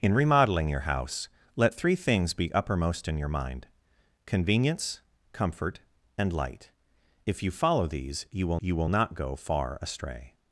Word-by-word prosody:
In 100 Hz, -4 st, +4 dB
remodeling 130 Hz, -, +6 dB
your 70 Hz, -2 st, -2 dB
house, 65 Hz, -3 st, -3 dB, 0.3 s
let 115 Hz, -1 st, +4 dB
three 175 Hz, +1 st, +3 dB
things 110 Hz, -, +2 dB
be 85 Hz, -2 st, -2 dB
uppermost 85 Hz, -4 st, 0 dB
in 80 Hz, -, -1 dB
your 75 Hz, -1 st, -3 dB
mind: 65 Hz, -4 st, -5 dB, 0.6 s
convenience, 115 Hz, -, +2 dB, 0.3 s
comfort, -, -, -3 dB, 0.4 s
and 95 Hz, -3 st, 0 dB
light; 70 Hz, -7 st, -5 dB, 0.5 s
if -, -, -2 dB
you 95 Hz, -, 0 dB
follow 160 Hz, -, +3 dB
these, 70 Hz, -3 st, -6 dB
you 95 Hz, -2 st, -2 dB
will 85 Hz, -1 st, -1 dB
you 90 Hz, -1 st, -1 dB
will 80 Hz, +1 st, 0 dB
not 105 Hz, +3 st, +3 dB
go 65 Hz, +1 st, -5 dB
far 70 Hz, -3 st, -3 dB
astray. 60 Hz, +1 st, -8 dB
85 Hz, 160 wpm, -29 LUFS, 75-105 Hz, 0.6 s, remodeling